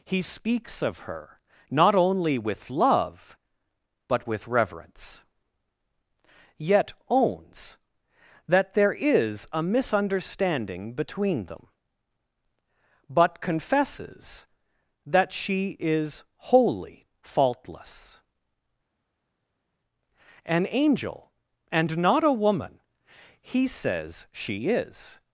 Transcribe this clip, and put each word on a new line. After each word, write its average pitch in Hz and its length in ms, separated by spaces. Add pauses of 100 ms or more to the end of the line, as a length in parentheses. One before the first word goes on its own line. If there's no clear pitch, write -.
He 190 160
speaks - 600
of 110 180
her 80 400 (300)
not 175 260
only 180 420
with 104 320
love 127 680 (720)
but 123 200
with 110 200
reverence: 92 760 (1400)
yet 180 360 (140)
owns, 143 680 (720)
that 190 260
there 202 200
is 127 600
a 160 80
misunderstanding 180 1300
between 151 520
them; - 220 (1400)
but 170 320
confesses - 1040 (580)
that 180 300
she 190 460
is 156 440 (280)
wholly 175 560 (160)
faultless. - 960 (2250)
An 170 240
angel, 262 600 (400)
and 160 260
not 202 260
a 302 100
woman, 208 480 (600)
he 254 260
says 85 640
she 110 340
is - 540 (120)